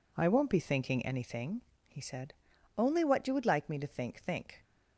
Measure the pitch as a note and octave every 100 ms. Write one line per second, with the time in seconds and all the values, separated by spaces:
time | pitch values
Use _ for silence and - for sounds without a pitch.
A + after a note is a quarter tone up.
0 | _ - E3+ A#3+ C#4+ F3+ - C#3 B2 B2+
1 | - C3 A#2+ A#2 B2+ A3+ _ _ _ C#3+
2 | - B2+ C3+ - _ _ _ - B3+ E4
3 | D#4 C4+ - C4+ A3+ D3+ - D3 C#3+ -
4 | C#3+ - - E3+ - - _ _ _